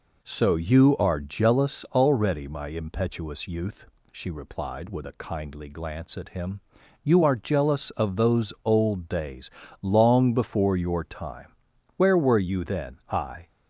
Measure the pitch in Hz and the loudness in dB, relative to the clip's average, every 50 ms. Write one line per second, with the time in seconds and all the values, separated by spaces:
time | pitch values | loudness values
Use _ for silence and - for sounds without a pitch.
0 | _ _ _ _ _ - - - 120 101 85 82 85 87 123 131 135 139 139 - | _ _ _ _ _ -16 -2 0 2 2 2 2 2 4 6 8 8 6 6 4
1 | 92 92 78 76 73 73 - - 107 113 120 131 139 139 - - - - - 131 | 2 0 0 0 -4 -10 -4 0 2 2 4 2 0 -2 -4 -10 -16 -2 2 2
2 | 131 147 143 113 104 98 85 73 71 71 76 73 73 73 78 82 80 78 - - | 4 4 4 2 2 0 0 -4 -6 -10 -10 -8 -8 -8 -6 -8 -8 -8 -4 -4
3 | 95 87 - - 82 78 73 - - - 85 85 87 101 - _ - - _ _ | -4 -4 -4 -8 -8 -8 -8 -10 -10 -8 -6 -6 -6 -6 -8 _ -20 -20 _ _
4 | _ _ _ - - 95 80 76 69 _ - - 69 - 64 69 - - 104 78 | _ _ _ -10 -8 -8 -8 -8 -12 _ -8 -8 -8 -6 -8 -10 -10 -8 -10 -10
5 | 69 69 - _ - - 82 78 76 73 69 73 76 71 73 82 82 80 76 82 | -10 -10 -14 _ -10 -8 -8 -8 -8 -10 -12 -12 -14 -14 -10 -10 -8 -8 -8 -8
6 | 80 - - - 85 - - 90 87 92 101 101 _ _ _ _ _ _ _ _ | -10 -10 -12 -12 -12 -10 -8 -6 -6 -6 -8 -10 _ _ _ _ _ _ _ _
7 | _ 143 165 185 165 147 131 110 _ - 151 143 143 151 147 135 - - - - | _ 2 4 4 4 2 2 0 _ 0 0 2 2 2 0 -2 -4 -10 -2 -2
8 | 110 101 92 95 113 117 120 117 113 104 - _ _ 110 110 110 110 110 104 92 | -2 -2 2 2 2 4 4 2 0 -2 -10 _ _ 2 2 2 2 0 -2 -4
9 | 85 - 92 85 78 71 65 64 - - - - - - - _ - 95 98 110 | -6 -4 -4 -4 -4 -6 -10 -14 -16 -20 -20 -20 -20 -20 -16 _ -4 2 4 6
10 | 113 120 123 127 131 127 117 123 113 - - 107 98 98 95 90 87 87 87 85 | 6 6 6 4 4 2 2 0 -2 -2 0 0 2 2 2 0 0 -2 -2 -2
11 | 82 _ - - 85 73 58 - - - _ _ _ _ _ _ _ _ _ - | -4 _ -12 -12 -12 -12 -12 -14 -18 -20 _ _ _ _ _ _ _ _ _ 2
12 | 185 190 190 175 147 131 120 107 92 87 95 92 85 - 101 85 71 65 65 _ | 2 4 4 4 4 4 4 4 2 2 -2 -2 -2 -2 -4 -4 -4 -8 -12 _
13 | _ - - 87 76 65 62 82 85 _ _ _ _ | _ -4 -4 -4 -4 -4 -12 -16 -18 _ _ _ _